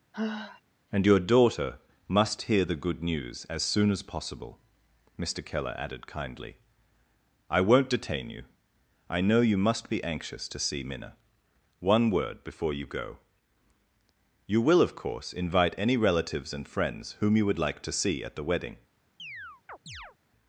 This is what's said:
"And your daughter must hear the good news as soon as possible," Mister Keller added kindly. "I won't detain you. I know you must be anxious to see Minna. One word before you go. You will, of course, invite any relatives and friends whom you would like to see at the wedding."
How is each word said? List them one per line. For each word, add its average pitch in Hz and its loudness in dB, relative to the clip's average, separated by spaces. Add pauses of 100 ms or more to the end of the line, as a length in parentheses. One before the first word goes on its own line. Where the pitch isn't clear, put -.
(920)
"And 98 2
your 98 8
daughter 90 4 (280)
must 104 2
hear 101 4
the 85 0
good 76 -4
news 71 -4
as 80 -6
soon 104 2
as 92 -2
possible," - -10 (600)
Mister 82 -6
Keller 67 -4
added 65 -10
kindly. 62 -10 (960)
"I 87 4
won't 127 6
detain 69 -4
you. 55 -14 (680)
I 87 0
know 110 4
you 110 4
must 107 0
be 110 -4
anxious - -8
to - -10
see 71 -4
Minna. 60 -10 (600)
One 110 4
word 65 0
before - -4
you 71 -6
go. 60 -8 (1300)
You 110 2
will, 165 6
of 117 2
course, - -8
invite 87 2
any 120 2
relatives 82 2
and 71 -8
friends 64 -4
whom 107 4
you 107 4
would 101 2
like 73 -2
to - -8
see 71 -2
at 58 -10
the 76 -8
wedding." 73 -2 (1700)